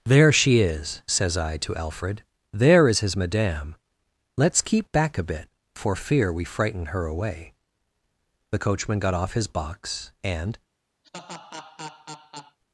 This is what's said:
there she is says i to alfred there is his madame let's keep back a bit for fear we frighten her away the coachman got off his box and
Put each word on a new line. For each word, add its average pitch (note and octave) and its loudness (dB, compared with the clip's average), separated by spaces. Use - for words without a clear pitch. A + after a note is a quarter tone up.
there C#3+ 8
she B2+ 4
is D#2+ -2
says F2+ -2
i D#2+ -4
to - -6
alfred E2 -6
there D3 6
is A2 2
his G2 -2
madame F2 -2
let's D3 2
keep - 0
back D3+ 0
a F2 -4
bit E2 -8
for G2 -2
fear G#2 0
we E2+ -4
frighten G#2+ -4
her E2+ -4
away F#2 -6
the G#2 -2
coachman G2+ -2
got F#2 0
off F2+ -2
his G#2+ -2
box - -10
and F#2 -6